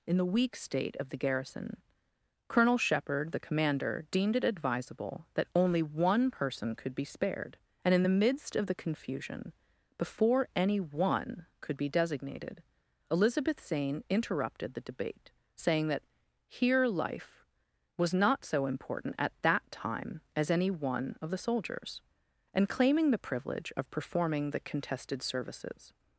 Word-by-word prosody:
In 175 +2 +3
the 180 - +3
weak 235 +7 +2
state 135 -1 -3
of 140 -1 -5
the - - -6
garrison, 130 0 -3 0.7
Colonel 240 +1 +6
Shepard, 150 -3 +1
the - - -2
commander, 150 0 0
deemed 200 +4 +2
it 250 - +2
advisable 135 - -2
that - - +1
only 175 -2 +5
one 180 +12 +3
person 130 - -3
could 130 +2 -7
be 140 - -2
spared; 195 +6 -4 0.3
and 180 - +6
in 180 0 +6
the 185 +1 +4
midst 245 +8 +2
of 205 - +1
the 185 - -1
confusion, 160 -4 -6 0.5
before 245 +4 +3
any 200 +3 +3
one 175 +1 -1
could 150 - -5
be 145 +1 -2
designated, 145 -4 -2 0.5
Elizabeth 245 - +3
Zane 145 -3 -3
interrupted 215 +4 -1
the - - -9
debate, - - -8 0.3
saying 155 -2 +2
that 140 - -1 0.4
here 255 0 +4
life, 175 -9 -4 0.5
was 175 +1 +2
not 205 +8 +4
so 140 -3 0
important 130 0 -5
at - - 0
that - - +4
time 160 - -6
as 150 +1 0
any 180 +3 +3
one 135 -6 -3
of 155 - -7
the 190 - -2
soldiers, 235 - -3 0.5
and 195 +1 +4
claiming 285 +3 +5
the 225 - +4
privilege 125 -8 -5
of - - -4
performing 150 -4 -1
the - - -3
contested 135 -2 -5
services. 125 -2 -6
170 Hz, 150 wpm, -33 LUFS, 145-205 Hz, 0.7 s, Colonel